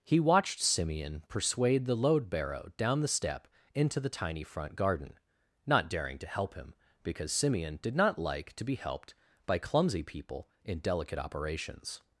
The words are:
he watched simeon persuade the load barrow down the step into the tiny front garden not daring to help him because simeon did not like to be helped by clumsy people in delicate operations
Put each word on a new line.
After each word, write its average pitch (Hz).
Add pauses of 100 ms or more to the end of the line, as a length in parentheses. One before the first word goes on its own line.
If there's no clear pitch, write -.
he 156
watched 170
simeon 78
persuade 123
the 123
load 131
barrow 78
down 127
the 147
step - (260)
into 147
the 131
tiny 80
front 76
garden 95 (480)
not 113
daring 71
to -
help -
him 73 (300)
because -
simeon 82
did 117
not 196
like 78
to -
be 127
helped - (320)
by 92
clumsy 143
people - (140)
in 85
delicate 82
operations - (180)